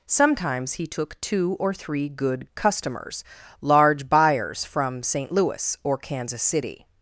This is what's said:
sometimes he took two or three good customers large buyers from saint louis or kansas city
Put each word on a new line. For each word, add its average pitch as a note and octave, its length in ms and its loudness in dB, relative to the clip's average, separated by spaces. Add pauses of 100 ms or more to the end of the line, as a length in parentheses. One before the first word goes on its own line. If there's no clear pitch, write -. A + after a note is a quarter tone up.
sometimes D#3+ 680 0
he E3 140 -6
took - 340 -6
two F#3 380 -2
or F#3+ 140 0
three D3 360 -4
good C3+ 460 -4
customers - 680 -4 (380)
large D3 480 6
buyers D3 560 4
from B2+ 380 -4
saint - 300 -4
louis - 520 0
or C#3 140 0
kansas B2 440 -6
city B2 440 -4 (160)